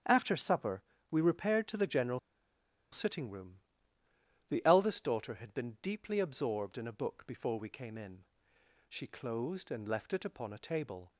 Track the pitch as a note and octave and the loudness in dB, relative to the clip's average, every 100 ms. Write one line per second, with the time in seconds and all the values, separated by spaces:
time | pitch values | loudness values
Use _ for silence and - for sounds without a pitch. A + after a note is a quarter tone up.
0 | - B3 - F#3+ - F3+ A2 F#2+ _ _ | 6 4 6 0 2 2 2 -4 _ _
1 | _ D#3+ E3 E3 G3+ A3 G#3+ G#3 G3 C#3+ | _ 4 4 4 2 2 0 -2 2 2
2 | B2 B2 _ _ _ _ _ _ _ - | 2 -2 _ _ _ _ _ _ _ -4
3 | G3+ - A#2+ G2 F#2 F#2+ _ _ _ _ | -2 -2 -6 -8 -10 -16 _ _ _ _
4 | _ _ _ _ _ C#3+ D#3+ F#3 G#3 - | _ _ _ _ _ 2 8 8 6 -2
5 | D3 A2+ - G#2+ A2+ - A#2+ A2 F#3 G#3 | -2 -2 -2 -10 -6 -6 -6 -6 -6 -6
6 | - G#3 F3+ B2 C3 G#2 G2 B2 A#2 A2 | -2 0 0 0 0 0 -2 -4 -8 -2
7 | B2+ - - A#2 B2+ A2+ G#2+ - A#2+ A2 | -4 -4 -14 -6 -2 -2 -4 -10 -10 -10
8 | G2+ F#2 _ _ _ _ _ _ _ - | -10 -14 _ _ _ _ _ _ _ -10
9 | - - B2 A#2 B2+ F#3 - A#2 G#2+ A2 | -10 -6 -4 -2 -2 -4 -6 -6 0 -2
10 | - F#3 G3 - A2+ G#2 - D#3+ C#3+ F#2 | 0 -4 -4 -8 -8 -8 -4 -4 -4 -10
11 | F2 | -12